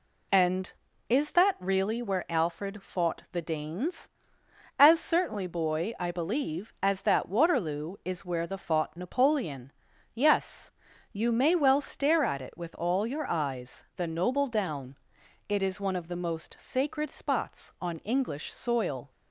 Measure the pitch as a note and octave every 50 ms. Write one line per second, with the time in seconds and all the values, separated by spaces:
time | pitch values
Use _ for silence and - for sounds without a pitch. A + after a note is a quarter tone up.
0 | _ _ _ _ _ _ - F#3+ F3+ F3+ F#3 F#3 F#3 - - _ _ _ _ _
1 | _ _ A#3 C#4 D4+ - _ F4 F#4 G#4 F#4+ - F3+ F#3 F#3+ F#3+ F#3+ G#3 A3+ A#3
2 | A#3+ G3+ G3 F3+ - - E3+ D#3+ E3 F3 - - G3+ G3 G3 G3+ - - - F#3
3 | E3+ E3 - - - _ - F3 D#3+ - D#3+ D3+ D3+ D3+ D#3+ F#3 B3 F4+ - -
4 | - _ _ _ _ _ _ _ _ _ _ - - - _ - C#4 D#4 E4 D#4+
5 | - - E4 F4 F#4 - A3+ G#3 F#3 F3+ E3 E3+ D#3+ D#3 D#3 D#3 E3+ A3 - -
6 | F3+ F3 F3 F3+ E3 E3+ A3 D4+ C4+ E3+ D#3 F3 G#3+ - _ _ - G3 G3 F#3+
7 | - G#3+ F#3+ D#3 - - F#3 A3 D4+ F4+ E4+ B3 F3+ D#3 D3 D3 D3+ D#3+ G3+ -
8 | _ F3+ F#3 F3 - F3+ F3 E3 E3+ E3+ G3 F#3+ - - E3 D#3 D#3 - - E3+
9 | F3+ - - - B3+ C#4+ D#4 D4 G#3+ D#3 C#3 C3 B2 C3+ _ _ _ _ _ _
10 | _ _ _ A3+ C4 D4+ A#3 C#3+ - - - - - - _ _ _ - - -
11 | _ _ - G3 A3 A#3+ A3+ A3+ C4 D#4 F4+ E4+ D4 C4+ C4 C#4+ - - - _
12 | C4+ C#4+ D#4+ E4 C4 F3 C#3+ C#3 C3 - - - E3+ E3 - - E3+ F3 F3+ F#3+
13 | G#3+ A#3 C4+ D#4 D4+ - F3 E3 D3+ C#3 C3 B2+ B2 - - - - _ _ -
14 | F3 E3 D#3+ E3 F3+ A#3 B3+ C#4 C#4+ B3+ A3 G#3+ G3 E3 D3+ C#3 C3 B2+ C#3 _
15 | _ _ _ _ - - _ _ _ - G#3 G3+ F#3+ F#3+ F#3 - G3+ F#3+ F#3 F3+
16 | E3 E3 F3+ F3 F3+ E3+ E3 D#3+ - - - - - - - B3+ C#4 D4 - D4+
17 | D4+ C#4+ - - - - C4+ F#3+ A2+ - _ - - - _ _ F3+ F3 E3+ -
18 | _ - B3 C#4 B3+ - C#3+ D3 - - - - - A#3+ A#3+ A#3 G#3 E3 C3+ B2+
19 | C3+ - _ _ _ _